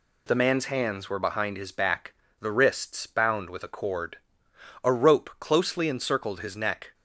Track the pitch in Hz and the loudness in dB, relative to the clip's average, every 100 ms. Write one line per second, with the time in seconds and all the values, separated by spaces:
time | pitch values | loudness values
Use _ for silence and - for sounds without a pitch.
0 | _ _ - 123 127 131 - 135 117 98 | _ _ -2 2 4 2 0 -2 -2 -4
1 | 95 98 92 98 104 98 98 - 98 87 | -6 -2 -2 -2 -4 -4 -10 -2 0 0
2 | - _ _ _ 107 107 135 - - - | -4 _ _ _ -2 4 4 4 -10 -12
3 | - - 113 110 87 90 90 - 104 90 | -6 0 2 0 -6 -10 -10 -6 -4 -2
4 | 85 - _ _ _ - - - 127 123 | -6 -12 _ _ _ -20 -20 -2 0 6
5 | 143 139 - - - 156 180 - 160 127 | 6 6 2 -18 0 0 2 -2 -2 -2
6 | - 135 110 92 104 98 107 - - _ | -2 -2 -2 -6 -8 -4 -4 -4 -10 _